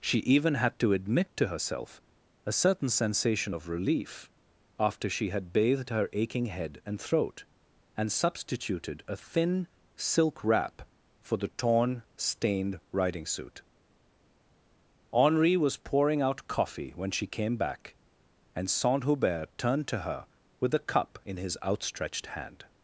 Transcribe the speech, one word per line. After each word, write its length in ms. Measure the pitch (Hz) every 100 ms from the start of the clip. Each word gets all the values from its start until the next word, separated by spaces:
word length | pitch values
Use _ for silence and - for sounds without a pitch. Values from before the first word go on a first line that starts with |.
She 180 | - 117
even 360 | - 139 156
had 240 | 135 123 -
to 140 | 113
admit 440 | 95 98 131 190 -
to 120 | 107
herself 540 | 82 - 64 - - _ _ _ _ -
a 60 |
certain 360 | - 180 196 135
sensation 680 | - 110 104 120 110 -
of 160 | 85 80
relief 600 | 85 101 156 - - - _ _ _ _ -
after 320 | 107 - 101
she 200 | - 101
had 240 | 98 90
bathed 360 | 107 113 135 127
her 200 | 110 98
aching 340 | 104 113 127 120
head 340 | 90 80 76
and 160 | - 104
throat, 440 | - 160 113 - - _ _ _ _ -
and 140 | 107
substituted 920 | - 170 - - 117 - 87 - 76 -
a 80 |
thin, 540 | 95 - 165 170 185 175 _ _
silk 480 | - - - 160 -
wrap 400 | 110 107 - - - _ _ _
for 160 | - 101
the 100 | 98
torn, 560 | - 120 117 120 123 - -
stained 640 | - - 107 98 98 95 _
riding 340 | 95 92 85
suit. 380 | 80 - 62 - _ _ _ _ _ _ _ _ _ _ _ _ _ _ _
Henri 440 | 113 143 160 160 180
was 200 | 143 -
pouring 440 | - 139 147 151
out 280 | 135 135 -
coffee 420 | - 95 - 69 69
when 160 | 95
she 120 | -
came 300 | 98 - 110
back, 400 | 117 78 65 - _ _ _ _ _ _
and 160 | - 92
Saint 360 | - 127 135
Hubert 520 | 127 143 104 82 80 -
turned 300 | 120 139 147
to 140 | 107
her 260 | 82 67 - _ _ _
with 160 | 127
a 60 | 151
cup 400 | - - - -
in 120 | - 92
his 200 | 92 92
outstretched 640 | 95 104 - - 78 - -
hand. 380 | - - - - _